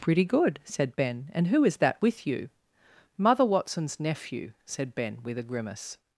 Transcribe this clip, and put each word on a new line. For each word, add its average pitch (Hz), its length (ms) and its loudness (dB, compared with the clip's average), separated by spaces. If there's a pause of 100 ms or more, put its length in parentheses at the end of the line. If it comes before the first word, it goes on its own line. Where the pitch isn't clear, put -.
"Pretty 170 240 4
good," 247 400 2
said - 320 -2
Ben. 127 340 -2
"And 170 160 2
who 285 160 4
is 202 140 4
that - 260 2
with 226 240 0
you?" 127 240 -2 (680)
"Mother 247 280 4
Watson's 180 540 -2
nephew," 139 540 -6 (120)
said 131 300 -8
Ben, 113 280 -6
with 120 140 -6
a 120 60 -6
grimace. 117 560 -8 (180)